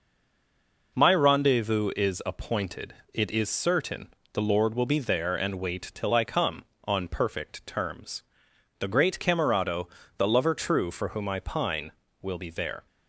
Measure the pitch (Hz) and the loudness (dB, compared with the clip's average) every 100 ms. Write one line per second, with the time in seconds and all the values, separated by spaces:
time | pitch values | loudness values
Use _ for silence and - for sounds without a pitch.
0 | _ _ _ _ _ _ _ _ _ 127 | _ _ _ _ _ _ _ _ _ 4
1 | 151 185 143 139 143 123 110 107 104 - | 6 8 6 6 4 2 2 2 2 2
2 | 101 92 - - - 110 98 - - - | 0 0 -6 -8 -2 -2 -2 -6 -10 -14
3 | _ - 101 110 107 - 170 180 - - | _ -2 0 0 -2 0 0 0 -2 -8
4 | - _ _ - 107 104 110 113 123 147 | -10 _ _ -2 2 2 2 0 0 0
5 | 117 90 87 92 98 95 92 90 - - | 2 0 0 -2 -2 -2 -4 -6 -10 -6
6 | 107 117 113 175 139 82 - _ - 98 | 0 2 2 0 -2 -4 -18 _ -4 -2
7 | 90 - 117 - 78 - - - 87 78 | -2 -2 -2 -2 -10 -12 -8 -6 -6 -8
8 | - - _ _ _ _ _ _ 101 117 | -14 -16 _ _ _ _ _ _ -2 2
9 | 180 - - 170 147 104 90 87 90 - | 0 0 -2 2 2 2 0 -2 -6 -12
10 | - - 101 120 151 156 - 156 87 - | -20 -2 4 4 2 -2 0 0 0 -4
11 | 98 110 101 98 - 160 113 78 73 _ | -6 -4 -4 -6 -4 -4 -2 -4 -6 _
12 | _ _ 95 87 87 85 82 50 _ _ | _ _ -6 -6 -6 -6 -6 -8 _ _